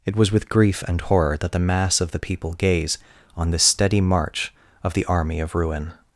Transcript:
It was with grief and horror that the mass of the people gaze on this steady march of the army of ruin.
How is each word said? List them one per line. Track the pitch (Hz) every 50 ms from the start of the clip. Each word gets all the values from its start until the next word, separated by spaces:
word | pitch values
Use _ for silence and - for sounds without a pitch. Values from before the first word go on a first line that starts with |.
| _
It | 101 101
was | 107 110 95
with | 107 107 - -
grief | - 110 107 101 92 - - -
and | 87 85
horror | - - 101 90 80 71 76 76
that | - 90
the | - 87
mass | 87 90 92 92 95 92 - -
of | 92 82
the | -
people | 87 - - 92 - - 82 82
gaze | - 98 95 90 82 80 80 - - - - - - _ _ -
on | - 82 82
this | 82 80
steady | - - - - 101 98 104 101
march | 98 92 92 90 76 - - - - - _ _ _ _ _ _
of | - -
the | - 101 -
army | - 90 87 80 78 80 80
of | 80 80 -
ruin. | 85 85 80 78 73 76 82 - _ _ _ _